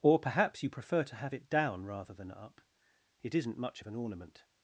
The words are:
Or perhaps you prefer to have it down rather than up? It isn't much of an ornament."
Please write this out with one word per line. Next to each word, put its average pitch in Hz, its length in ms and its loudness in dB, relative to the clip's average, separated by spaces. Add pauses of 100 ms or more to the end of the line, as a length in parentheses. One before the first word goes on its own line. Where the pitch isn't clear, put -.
Or 151 180 8
perhaps 147 440 2
you 139 60 -2
prefer 160 340 0
to 127 120 -8
have 135 200 -6
it - 160 -12
down 120 360 0
rather 101 280 -8
than 92 180 -12
up? - 300 -16 (600)
It 123 120 -6
isn't 127 240 0
much - 260 -6
of - 80 -14
an 107 80 -10
ornament." 98 500 -8 (180)